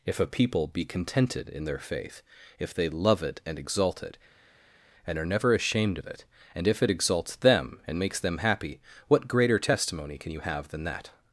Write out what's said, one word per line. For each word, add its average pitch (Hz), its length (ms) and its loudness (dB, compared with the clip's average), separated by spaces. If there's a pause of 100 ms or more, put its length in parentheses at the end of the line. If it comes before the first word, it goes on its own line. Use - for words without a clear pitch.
If - 140 -2
a 87 80 2
people 90 400 0
be 82 160 -6
contented - 640 0
in - 180 -8
their 73 120 -4
faith, - 440 -8 (360)
if - 160 -6
they 85 160 0
love 87 320 4
it 69 240 -6
and 80 140 -6
exalt 90 420 -2
it, - 160 -12 (880)
and 82 120 -4
are 80 80 -4
never 107 260 2
ashamed 107 460 2
of - 100 -8
it, - 200 -12 (300)
and 90 120 2
if 107 140 4
it 98 100 4
exalts 87 460 0
them 76 500 4
and 80 120 -4
makes 95 220 -2
them 87 180 -2
happy, 101 420 -2 (280)
what 139 200 4
greater 120 300 4
testimony 76 580 -2
can 80 160 -8
you 78 80 -6
have 78 280 -4
than 78 160 -8
that? - 260 -6 (220)